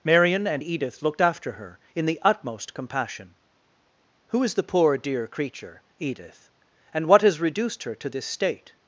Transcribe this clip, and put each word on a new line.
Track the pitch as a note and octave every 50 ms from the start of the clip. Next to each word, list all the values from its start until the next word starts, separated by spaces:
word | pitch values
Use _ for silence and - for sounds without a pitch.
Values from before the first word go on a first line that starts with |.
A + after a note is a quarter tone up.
| _
Marian | D#3+ E3 E3+ F3 F3 F3+ G3 G#3
and | G3+ D3+ C#3
Edith | D3 E3+ E3+ D#3 C3+ B2+ - - C#3+
looked | D#3 D3+ -
after | F3+ F3 D#3+ - - C3 G#2+
her, | - G#2 F2+ F2 _ _ _ _
in | E3+ D#3+
the | D#3+ E3 - -
utmost | G3 G#3 - - B2 A2+ G2+ - - _
compassion. | - C3 A#2+ C#3 C#3 A#2+ A2 - - G2 F#2 F2+ _ _ _ _ _ _ _ _ _ _ _ _ _ _ _ _ _ _
"Who | _ - A#3+ C4
is | A3+ -
the | - -
poor, | - - F3+ E3 D3+ C#3
dear | B2+ - C#3+ C3+ B2 A2+
creature, | A2 - - D3 B2+ - - G#2+ F2+ E2 E2 _ _ _
Edith, | _ E3 C#3 B2 - F2 E2 - _ _ _ _ _ _ _ _ _ _ _ -
and | D#3 D#3+
what | D#3 F#3+ G3+
has | G3+ G#3 E3+ D3+
reduced | E3+ E3 C#3+ G#3 A#3 A#3 - - -
her | B2+ G#2+
to | - - C#3
this | C3 C3+ -
state?" | - - - - - - - _ - _ _ _